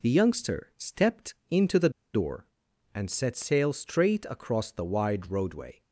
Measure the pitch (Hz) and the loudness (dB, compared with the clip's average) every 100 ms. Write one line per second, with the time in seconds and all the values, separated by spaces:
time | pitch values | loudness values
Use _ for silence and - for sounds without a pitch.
0 | 117 147 233 - - 87 - _ - - | 4 4 4 2 -4 -6 -8 _ -16 2
1 | 220 226 - - _ 175 196 180 160 - | 2 2 -18 -20 _ 2 4 4 2 0
2 | _ 110 78 65 _ _ _ _ _ 104 | _ -2 -2 -6 _ _ _ _ _ -8
3 | 98 - 127 - - 143 143 139 - - | -6 -2 -4 -4 0 2 2 -2 -4 2
4 | 190 214 - 131 - 113 - - 87 104 | 2 2 -4 -12 -2 -2 -2 -6 -2 0
5 | 104 104 85 98 92 76 64 - _ | 0 -2 -2 -2 -2 -6 -14 -16 _